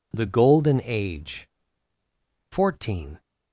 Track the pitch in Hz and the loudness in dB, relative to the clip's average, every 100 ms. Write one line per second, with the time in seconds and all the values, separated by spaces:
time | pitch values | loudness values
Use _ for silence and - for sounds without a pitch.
0 | _ 107 104 113 127 156 151 131 120 113 | _ -6 -2 4 6 6 4 0 -2 -4
1 | 98 80 76 - - _ _ _ _ _ | -4 -8 -12 -16 -18 _ _ _ _ _
2 | _ _ _ _ _ - 196 - - 92 | _ _ _ _ _ -2 -2 -2 -6 -6
3 | 73 73 _ _ _ | -8 -16 _ _ _